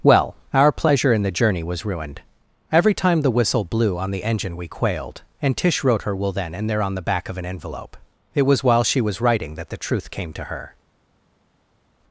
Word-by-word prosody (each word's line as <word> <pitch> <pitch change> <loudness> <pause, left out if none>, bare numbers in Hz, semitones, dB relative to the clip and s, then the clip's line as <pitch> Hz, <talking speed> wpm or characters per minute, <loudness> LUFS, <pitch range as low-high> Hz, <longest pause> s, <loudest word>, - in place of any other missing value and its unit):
Well, - - +6 0.2
our 140 +2 +6
pleasure 140 -5 +3
in 110 - +1
the 100 - 0
journey 95 -1 +1
was 85 +2 -6
ruined. 80 -8 -6 0.5
Every 175 +7 +5
time 180 -4 +2
the 140 -3 +3
whistle 115 -3 +2
blew 105 0 0
on 95 +2 -4
the 95 -2 -5
engine 105 -5 -2
we 85 -1 -9
quailed, - - -4 0.2
and 135 -2 0
Tish 175 -5 +1
wrote 120 -6 +2
her 100 - -2
will 100 0 -2
then 90 -3 -5
and 105 +3 -4
there 105 -1 0
on 95 -1 -2
the 95 - -5
back - - -2
of 95 - -8
an 90 - -6
envelope. 90 -2 -9 0.4
It 140 - +3
was 140 0 +3
while 120 -2 +4
she 125 +5 +3
was 105 -3 -2
writing 115 -11 +1
that 85 +1 -10
the - - -7
truth - - -4
came 90 -5 -7
to - - -8
her. - - -10
105 Hz, 220 wpm, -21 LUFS, 90-125 Hz, 0.5 s, Well